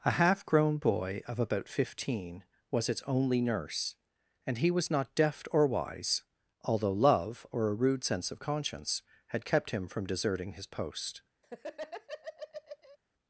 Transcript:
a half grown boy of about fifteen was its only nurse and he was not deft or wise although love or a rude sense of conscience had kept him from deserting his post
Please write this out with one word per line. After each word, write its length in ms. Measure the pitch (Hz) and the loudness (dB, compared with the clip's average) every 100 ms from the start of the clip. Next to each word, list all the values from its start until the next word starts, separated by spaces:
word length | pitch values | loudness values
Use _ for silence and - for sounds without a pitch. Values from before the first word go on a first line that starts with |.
a 80 | 139 | 2
half 320 | 123 175 196 | 4 4 4
grown 340 | - 156 151 151 | 4 4 4 2
boy 420 | 123 98 95 101 - | 2 2 -2 -4 -6
of 120 | 117 | -2
about 300 | 113 101 - | 0 0 -2
fifteen 760 | - 127 - - 113 87 87 - _ _ | -2 -2 -2 -6 -4 -6 -12 -16 _ _
was 180 | 135 123 | -2 0
its 140 | 113 | -4
only 360 | - 131 135 127 | -2 0 2 2
nurse 580 | 120 107 76 - - - _ _ _ _ - | 2 0 -4 -6 -8 -10 _ _ _ _ -6
and 100 | 117 | 0
he 140 | 170 | 2
was 180 | 175 - | 2 0
not 240 | 147 131 | -2 0
deft 340 | - 151 - - | 2 2 2 0
or 160 | 156 143 | 4 4
wise 560 | 104 67 85 - - _ _ _ _ | 2 -2 -6 -4 -4 _ _ _ _
although 420 | - 113 104 98 | -2 0 2 4
love 400 | 139 104 92 120 - | 6 6 2 -10 -8
or 160 | 123 110 | -2 0
a 80 | |
rude 280 | 104 131 135 | 2 2 2
sense 280 | - 113 - | -2 -2 -4
of 100 | - | -8
conscience 640 | - 151 147 76 76 - _ _ _ | -4 -4 -4 -8 -6 -6 _ _ _
had 160 | 117 | -6
kept 280 | - 156 - | 2 0 2
him 180 | 107 90 | -4 -4
from 180 | - 95 | -6 -4
deserting 460 | 92 110 92 92 | -2 0 -2 -4
his 140 | 95 - | -10 -10
post 540 | - 82 - - - _ _ _ 233 - - - 415 - 571 587 622 587 571 _ 587 523 571 _ _ | -8 -6 -6 -10 -12 _ _ _ -14 -14 -12 -12 -12 -12 -14 -12 -14 -14 -14 _ -20 -20 -20 _ _